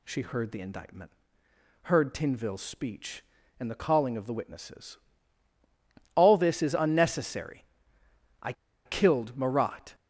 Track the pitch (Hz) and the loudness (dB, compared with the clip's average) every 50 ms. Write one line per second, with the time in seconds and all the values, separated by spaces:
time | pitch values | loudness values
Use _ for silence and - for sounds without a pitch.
0 | _ - - 143 120 - - 120 117 110 - 104 92 98 98 - - - - 92 | _ -8 -8 -8 -6 -4 -4 -4 -4 -4 -6 -10 -10 -10 -10 -12 -14 -14 -16 -16
1 | 87 - _ _ _ _ _ _ _ _ _ _ _ _ _ _ _ - 180 165 | -18 -18 _ _ _ _ _ _ _ _ _ _ _ _ _ _ _ 2 4 4
2 | 147 131 - - 156 143 131 110 113 107 95 98 - - - _ 143 123 101 - | 4 2 -2 -4 -2 -2 -2 -2 -4 -6 -6 -8 -10 -14 -10 _ -8 -8 -8 -10
3 | - - - - _ _ _ _ _ _ _ _ 127 113 113 - - - 160 156 | -12 -14 -14 -14 _ _ _ _ _ _ _ _ -10 -10 -8 -8 0 2 2 4
4 | 143 127 117 110 101 117 117 110 - - 78 - - - - - - - - _ | 4 0 -4 -6 -6 -6 -8 -8 -8 -10 -14 -16 -16 -18 -18 -18 -18 -20 -20 _
5 | _ _ _ _ _ _ _ _ _ _ _ _ _ _ _ _ _ _ _ - | _ _ _ _ _ _ _ _ _ _ _ _ _ _ _ _ _ _ _ -20
6 | _ _ _ 165 175 202 214 170 175 170 160 - 170 143 147 165 156 156 156 160 | _ _ _ 6 8 8 8 8 4 2 2 2 -2 -2 0 0 0 2 4 2
7 | 170 - - 143 - - - 98 - - - - _ _ _ _ _ _ _ _ | 2 2 0 -6 -8 -8 -8 -10 -10 -10 -16 -20 _ _ _ _ _ _ _ _
8 | _ _ _ _ _ _ _ _ - 127 120 _ _ _ _ _ _ _ - - | _ _ _ _ _ _ _ _ -10 -10 -10 _ _ _ _ _ _ _ 0 4
9 | 196 185 151 123 113 110 123 135 131 131 131 143 120 - - - - - - _ | 4 6 6 4 0 -6 -6 -4 -2 0 2 2 0 0 -2 -10 -18 -20 -20 _
10 | _ | _